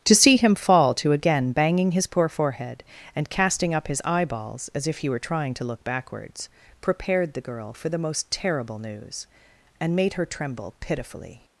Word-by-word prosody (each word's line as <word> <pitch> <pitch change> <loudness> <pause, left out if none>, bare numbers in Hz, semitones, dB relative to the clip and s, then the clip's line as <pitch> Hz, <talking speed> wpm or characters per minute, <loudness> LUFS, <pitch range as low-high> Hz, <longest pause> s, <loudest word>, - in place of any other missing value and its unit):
To 215 - +10
see 260 +5 +10
him 230 -4 +5
fall 175 -9 +5
to 150 - +1
again 145 -4 +2
banging 170 +7 +2
his 185 +1 +1
poor 170 -2 +1
forehead 140 - -5 0.3
and 150 -1 -4
casting 180 -3 +1
up 155 - -2
his 145 -2 -3
eyeballs 130 -9 -3
as 145 +2 -4
if 155 -1 -3
he 145 - -3
were 120 -3 -2
trying 150 -2 -4
to - - -8
look 120 -2 -8
backwards, 125 +2 -8 0.3
prepared 185 -3 -1
the 130 - -7
girl 115 -4 -11
for 160 +8 -7
the 170 +1 -3
most 155 -2 -4
terrible 125 - -3
news, 105 -1 -11 0.5
and 165 +1 -1
made 190 +1 +1
her 175 -2 -3
tremble 135 -8 -9
pitifully. - - -9
155 Hz, 185 wpm, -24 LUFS, 125-175 Hz, 0.5 s, To